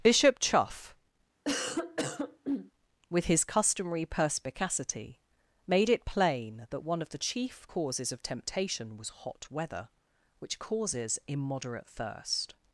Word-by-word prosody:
Bishop 245 +4 +9
Chuff, - - +3 2.1
with 175 0 +2
his 165 -3 +7
customary 180 -6 +3
perspicacity, 135 - -1 0.5
made 190 +5 +5
it 235 - +4
plain 120 - +1
that 140 +3 -7
one 170 0 -1
of 155 - -6
the 150 - -9
chief 250 - -3
causes 130 - -2
of 130 - -10
temptation 125 - -3
was 110 -1 -9
hot - - -10
weather, 160 +4 -6 0.5
which - - -5
causes 180 - -1
immoderate 135 -4 -5
thirst. - - -3
155 Hz, 115 wpm, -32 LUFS, 125-190 Hz, 2.1 s, Bishop